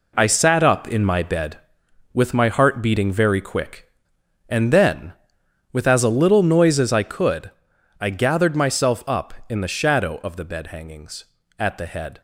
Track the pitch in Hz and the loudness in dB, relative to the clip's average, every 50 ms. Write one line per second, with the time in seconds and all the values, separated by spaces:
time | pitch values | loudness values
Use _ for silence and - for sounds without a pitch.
0 | _ _ _ 110 110 110 - - - 165 165 165 160 143 101 - - - 117 107 | _ _ _ 0 2 2 2 2 2 2 4 4 4 2 2 2 -4 -6 -2 0
1 | 104 95 90 90 85 - 87 82 78 76 - - _ _ _ _ _ _ _ - | 0 0 0 -2 -2 -2 -4 -6 -6 -8 -10 -18 _ _ _ _ _ _ _ -20
2 | _ _ _ 120 123 - - 123 117 113 - - 139 139 - 123 110 113 110 104 | _ _ _ -2 -2 0 2 0 0 0 2 2 2 2 2 0 -2 0 0 2
3 | 98 98 92 101 110 107 98 95 - - - 98 76 - - - - _ _ _ | 0 0 0 0 2 2 2 0 -4 -4 -6 -6 -6 -6 -14 -20 -20 _ _ _
4 | _ _ _ _ _ _ _ _ _ - 120 113 113 117 143 185 196 120 76 71 | _ _ _ _ _ _ _ _ _ -4 -2 0 2 4 4 4 4 2 0 -4
5 | 71 80 - _ _ _ _ _ _ _ _ _ _ _ - 127 - 131 127 123 | -12 -18 -18 _ _ _ _ _ _ _ _ _ _ _ -6 -2 2 2 2 4
6 | 123 113 110 127 160 185 208 214 185 160 160 170 170 165 147 139 131 113 120 110 | 4 2 2 2 4 4 4 4 4 4 4 4 4 4 4 2 0 0 0 -2
7 | 107 - - - 185 131 85 80 - - _ _ _ _ _ _ _ _ _ _ | -2 -4 -4 -2 -2 -2 -2 -4 -10 -16 _ _ _ _ _ _ _ _ _ _
8 | 104 101 98 92 123 131 156 170 175 170 147 151 147 135 - - 139 127 120 - | -6 -6 -2 0 0 0 2 2 0 0 2 0 -2 -2 0 0 0 0 0 -2
9 | - - 131 92 - - - - - - 117 104 92 87 - - - 151 147 131 | -4 -6 -4 -4 -6 -8 -16 -20 -10 -6 -6 -4 -4 -4 -4 -2 0 0 0 0
10 | 98 82 78 - - 98 82 90 82 82 85 80 78 - - 80 80 78 80 76 | -2 -4 -6 -8 -10 -12 -10 -10 -12 -10 -10 -10 -10 -12 -14 -14 -14 -16 -16 -18
11 | 78 78 - - - _ _ _ _ _ _ - 110 98 - - 87 80 - 85 | -18 -18 -18 -20 -20 _ _ _ _ _ _ -6 -4 -4 -4 -6 -12 -10 -8 -10
12 | 78 73 - - | -10 -10 -12 -14